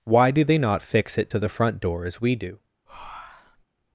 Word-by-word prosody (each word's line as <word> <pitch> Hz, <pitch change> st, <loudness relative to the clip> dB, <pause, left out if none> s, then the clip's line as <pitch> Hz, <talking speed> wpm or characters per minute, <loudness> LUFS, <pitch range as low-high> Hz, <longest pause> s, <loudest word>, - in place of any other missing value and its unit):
Why 120 Hz, +3 st, +5 dB
do 155 Hz, +3 st, +3 dB
they 155 Hz, +1 st, +3 dB
not 115 Hz, -9 st, 0 dB
fix -, -, -2 dB
it -, -, -1 dB
to -, -, -2 dB
the 105 Hz, -, -2 dB
front 115 Hz, 0 st, -1 dB
door 85 Hz, -2 st, -4 dB
as 90 Hz, +3 st, -9 dB
we 120 Hz, +1 st, +1 dB
do? 100 Hz, -2 st, -11 dB
115 Hz, 200 wpm, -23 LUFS, 100-125 Hz, -, Why